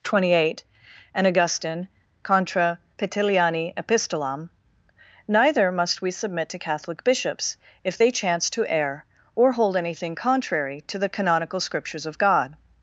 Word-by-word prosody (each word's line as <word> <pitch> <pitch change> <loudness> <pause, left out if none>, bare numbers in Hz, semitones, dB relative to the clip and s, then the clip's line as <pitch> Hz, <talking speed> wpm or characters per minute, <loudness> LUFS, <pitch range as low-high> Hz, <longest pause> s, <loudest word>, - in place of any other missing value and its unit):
Twenty 185 -4 +3
eight 160 -1 +1 0.5
And 190 0 +3
Augustine 175 -1 +1 0.4
(Contra 180 -3 +2 0.2
Petiliani 180 -4 +1
Epistolam): 160 -9 -1 0.8
Neither 215 -2 +4
must 175 -1 0
we 185 - -1
submit 180 -4 -4
to 180 - -9
Catholic 155 0 -6
bishops 250 0 0 0.3
if 185 -1 -4
they 230 +2 +5
chance 175 -8 +1
to 225 - -1
err, 150 -2 -2 0.3
or 250 +3 +6
hold 220 -6 +1
anything 170 -1 -3
contrary 155 - -1
to 200 - -6
the 200 0 0
Canonical 175 -2 0
Scriptures 160 -3 -5
of 155 0 -8
God. 195 -8 +3
180 Hz, 135 wpm, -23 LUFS, 165-200 Hz, 0.8 s, or